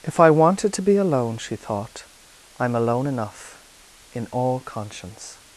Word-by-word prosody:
"If 160 +2 -8
I 165 -2 +10
wanted 175 +7 +4
to 200 - -3
be 200 +1 +4
alone," 130 - 0
she 115 - -8
thought, 105 0 -9 0.5
"I'm 125 -1 -1
alone 120 +3 0
enough, 115 -6 -8 0.5
in 120 -3 -8
all 125 +1 -2
conscience." 105 -4 -13
125 Hz, 150 wpm, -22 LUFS, 115-160 Hz, 0.5 s, I